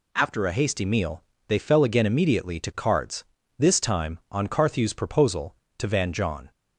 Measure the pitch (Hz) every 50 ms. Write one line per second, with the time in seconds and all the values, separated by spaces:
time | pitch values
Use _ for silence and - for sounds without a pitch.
0 | _ _ _ - 143 - - 113 98 90 85 117 151 135 - - 101 95 113 113
1 | 90 82 78 - _ _ _ _ _ - 107 101 - - 151 156 143 120 107 120
2 | 110 101 110 143 190 165 117 90 - 90 85 82 - - - - - 113 98 78
3 | 62 57 - - - _ _ _ _ _ _ - 127 180 185 - - 123 104 85
4 | 80 78 82 - _ _ - 98 95 - - - 156 147 - 131 113 104 - -
5 | 107 - - 151 147 117 - 80 71 82 _ _ _ _ _ - - 101 107 98
6 | 92 90 85 - 98 82 73 69 64 - _ _ _ _ _